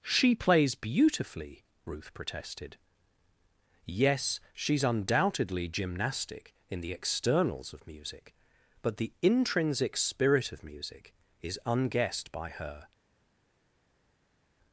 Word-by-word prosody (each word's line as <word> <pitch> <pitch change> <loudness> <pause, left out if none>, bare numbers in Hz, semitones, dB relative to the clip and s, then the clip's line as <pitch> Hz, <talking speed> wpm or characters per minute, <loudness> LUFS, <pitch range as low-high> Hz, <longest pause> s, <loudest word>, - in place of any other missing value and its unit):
"She 250 -2 +5
plays 160 - +5
beautifully," 110 - 0 0.2
Ruth 75 +1 -11
protested. - - -9 1.1
"Yes, 135 +10 +1
she's 150 -1 0
undoubtedly 105 - +1
gymnastic 90 +1 -4 0.2
in 90 - -6
the 85 +1 -7
externals - - 0
of - - -19
music, 75 -2 -12 0.5
but 115 -2 -2
the 115 +1 -5
intrinsic 180 - +2
spirit 135 -1 +2
of - - -17
music 75 -1 -12 0.3
is 85 +4 -6
unguessed 120 -2 -1
by - - -8
her. 75 0 -11
115 Hz, 100 wpm, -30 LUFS, -, 1.1 s, She